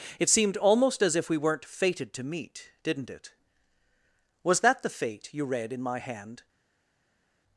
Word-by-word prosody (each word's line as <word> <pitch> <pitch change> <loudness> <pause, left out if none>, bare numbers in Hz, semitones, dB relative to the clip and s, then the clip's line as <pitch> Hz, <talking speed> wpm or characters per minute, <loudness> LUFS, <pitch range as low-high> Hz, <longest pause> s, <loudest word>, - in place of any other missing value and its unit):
It 170 - +3
seemed 210 -2 +6
almost 220 +5 +4
as 180 -4 +4
if 165 -1 -1
we 160 - +1
weren't 155 +1 -1
fated 170 - -2
to 125 - -8
meet, 160 +4 -10
didn't 140 -6 -4
it?'' - - -16 1.1
Was 180 +1 +3
that 250 +3 +5
the 230 - -3
fate 105 -2 -7
you 150 -1 -5
read 125 -3 -5
in 125 -1 -7
my 125 0 -4
hand 120 -2 -11
155 Hz, 165 wpm, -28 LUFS, 125-195 Hz, 1.1 s, seemed